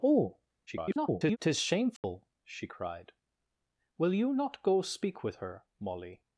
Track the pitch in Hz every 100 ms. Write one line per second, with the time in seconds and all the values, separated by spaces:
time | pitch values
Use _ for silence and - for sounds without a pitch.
0 | 262 294 180 - _ _ - - - 285
1 | 294 101 156 220 165 143 - 180 247 -
2 | 98 90 _ _ - - 104 - 87 85
3 | 92 _ _ _ _ _ _ _ _ -
4 | 170 190 247 269 285 - 196 190 185 -
5 | 202 - 110 - 92 90 _ _ 101 90
6 | 90 92 _